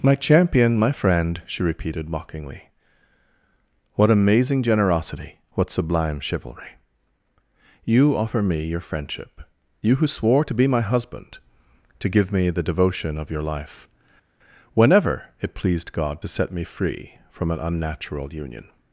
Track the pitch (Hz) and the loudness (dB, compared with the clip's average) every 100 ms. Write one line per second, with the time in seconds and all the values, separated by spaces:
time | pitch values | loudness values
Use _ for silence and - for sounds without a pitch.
0 | 135 135 - 156 180 127 117 113 113 - | 4 2 4 4 6 4 4 4 0 2
1 | 98 87 82 82 - - 87 80 82 80 | 2 2 0 -4 -10 -4 -2 -2 -6 -6
2 | 78 80 - 78 71 - - _ _ _ | -6 -8 -8 -12 -12 -14 -18 _ _ _
3 | _ _ _ _ _ _ _ _ _ - | _ _ _ _ _ _ _ _ _ 0
4 | 107 104 101 113 127 139 120 107 98 82 | 4 4 4 4 2 0 0 2 2 0
5 | - 73 76 _ _ - 90 - 80 85 | -2 -10 -12 _ _ -4 -2 -2 -2 0
6 | 80 73 - 85 62 - - - _ _ | 0 -4 -6 -6 -8 -16 -18 -20 _ _
7 | _ _ _ _ _ _ _ _ - 117 | _ _ _ _ _ _ _ _ 2 4
8 | 147 107 110 120 101 80 80 85 - 78 | 4 2 0 0 2 0 -2 -6 -4 -8
9 | 71 - - - - _ _ _ 107 131 | -6 -12 -12 -16 -20 _ _ _ 0 2
10 | 151 - 110 131 151 113 131 123 101 123 | 2 0 2 2 2 0 2 2 0 -2
11 | - - - - _ _ _ _ _ _ | -4 -16 -16 -20 _ _ _ _ _ _
12 | 98 104 92 95 90 87 82 82 92 - | 0 2 2 2 2 0 -2 2 2 0
13 | 80 76 76 78 76 73 73 - - _ | -6 -6 -6 -6 -4 -6 -8 -18 -20 _
14 | _ _ _ _ _ - _ - 120 196 | _ _ _ _ _ -20 _ 4 6 6
15 | 139 67 - _ 92 - 95 85 - - | 4 -4 -8 _ -10 -2 0 0 -2 -4
16 | 76 73 - - 92 90 82 - 90 50 | -4 -6 -8 -4 -4 -4 -8 -4 -4 -4
17 | - - _ - 82 82 82 85 80 73 | -14 -20 _ -6 -4 -2 -4 -4 -4 -8
18 | - 73 69 80 69 57 - _ _ | -10 -8 -8 -10 -10 -12 -18 _ _